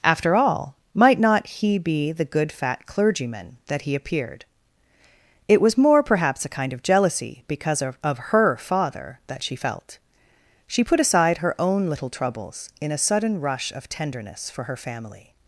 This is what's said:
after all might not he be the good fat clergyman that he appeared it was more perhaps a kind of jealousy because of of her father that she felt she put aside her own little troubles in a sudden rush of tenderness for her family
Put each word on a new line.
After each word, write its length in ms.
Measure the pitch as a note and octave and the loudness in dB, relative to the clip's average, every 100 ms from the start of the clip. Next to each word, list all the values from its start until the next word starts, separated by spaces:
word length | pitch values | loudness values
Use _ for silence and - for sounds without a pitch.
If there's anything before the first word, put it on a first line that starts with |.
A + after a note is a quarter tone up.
after 320 | - D#3+ E3 | 2 2 2
all 400 | G3 C4 - - _ _ | 2 2 0 -6 _ _
might 260 | F#3 B3+ C4 | 4 6 6
not 280 | A3+ G#3+ - | 4 2 0
he 300 | - G#3 G3+ | -4 0 0
be 340 | E3+ D#3 D3 | 0 0 -2
the 140 | D#3+ | -2
good 260 | D3+ D#3 D3+ | -2 0 -2
fat 340 | - C3 - | -4 -6 -6
clergyman 720 | - - G#3+ G3+ A#2+ A2 F2 B2 - | -6 0 2 0 -6 -8 -14 -18 -8
that 160 | C#3+ | -6
he 120 | D3 | -4
appeared 500 | C#3 - D#3+ A2+ C2+ - _ _ _ _ _ _ _ _ _ - | -4 -2 -4 -4 -12 -20 _ _ _ _ _ _ _ _ _ 2
it 140 | G#3 | 6
was 160 | A3 A3 | 6 6
more 240 | D4 D4 | 6 6
perhaps 420 | C#4+ G3+ D#3 C3 | 4 2 2 -2
a 40 | C#3+ | -8
kind 240 | - C3 | -6 -6
of 100 | B2+ | -4
jealousy 600 | - F#3+ F#3+ - A#2 - - | 4 4 4 0 -10 -14 -10
because 340 | D3+ D#3+ D3+ | -6 -2 -2
of 160 | C3 - | -4 -4
of 140 | D3+ B2+ | -4 -4
her 400 | - A3 G#3+ - | 0 4 4 0
father 600 | - F#3 E3 - C2 B2 - | -2 0 0 -4 -14 -18 -14
that 160 | C3+ | -10
she 120 | - | -8
felt 460 | B2+ C3 - - - _ _ _ _ _ _ _ | -6 -6 -6 -14 -20 _ _ _ _ _ _ _
she 160 | - | -2
put 160 | A#3+ - | 2 2
aside 400 | - F3+ E3 E3+ | 4 4 4 2
her 200 | F3 - | -2 0
own 300 | F3+ G3 F#3 | 0 0 -2
little 220 | D3 B2+ | -4 -6
troubles 600 | - B2+ A#2 F#2 - - _ | -6 -6 -6 -12 -14 -18 _
in 120 | D3+ | -6
a 60 | D3 | -2
sudden 440 | - G#3 A3 G3+ | 0 0 0 -2
rush 300 | C#3+ C3 - | -4 -4 -6
of 180 | C#3+ - | -10 -12
tenderness 600 | - D3+ B2+ G#2 - - | -6 -6 -6 -12 -12 -12
for 140 | - | -10
her 120 | B2 B2+ | -8 -8
family 560 | C3 A#2 A2+ - - _ | -10 -10 -12 -16 -20 _